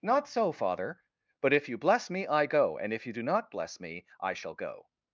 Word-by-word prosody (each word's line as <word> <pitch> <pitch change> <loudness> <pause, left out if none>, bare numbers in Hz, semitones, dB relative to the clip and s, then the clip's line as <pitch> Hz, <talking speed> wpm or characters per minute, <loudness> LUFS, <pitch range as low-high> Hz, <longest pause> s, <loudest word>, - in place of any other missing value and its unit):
"Not 265 +9 +3
so, 235 - +1
father. 90 - -3 0.4
But 135 0 +5
if 145 0 +4
you 120 - -5
bless 245 - +4
me 190 +2 -3
I 150 0 +4
go; 150 +1 +3
and 110 - -3
if 115 - -5
you 120 - -7
do 120 - -6
not - - +1
bless - - -7
me 90 0 -10
I - - -1
shall - - -8
go." - - -9
145 Hz, 235 wpm, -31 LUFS, 115-195 Hz, 0.4 s, But